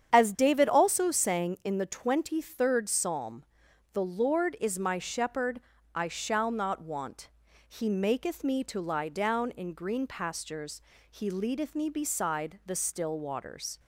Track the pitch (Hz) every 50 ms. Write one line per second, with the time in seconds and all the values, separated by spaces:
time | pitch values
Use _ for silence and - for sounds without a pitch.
0 | _ _ - 233 233 208 196 - 262 277 302 262 285 226 - 277 359 403 - -
1 | 359 359 311 - - 214 180 175 175 175 185 - _ 202 196 190 196 190 - -
2 | - 240 262 311 311 - 320 320 294 - - - 247 262 254 240 214 196 - -
3 | - 185 165 143 120 110 117 127 147 _ _ _ _ _ _ _ _ _ _ 202
4 | 190 185 175 190 233 269 302 339 349 349 269 - - 220 185 185 190 185 185 180
5 | - - - 240 233 247 - 269 247 247 240 240 _ _ _ _ _ _ _ 170
6 | 170 170 - - - - 220 214 226 233 233 220 196 190 196 - 165 160 156 139
7 | 135 120 - - - - - _ _ _ - - - _ - - 226 220 202 190
8 | 190 208 247 254 - 349 330 - - 269 262 262 254 - - 196 175 165 165 151
9 | 151 160 147 185 202 214 226 233 240 247 - - 180 175 165 - 170 190 226 254
10 | 269 - - - 180 170 160 - - - 156 156 151 151 - - - - - -
11 | - _ - - 214 202 185 190 208 233 269 277 302 277 - 302 302 311 294 302
12 | 294 - - - 196 165 156 151 156 160 190 - _ - 185 170 - - - 175
13 | 165 156 160 156 151 143 135 123 - - - - - - - - _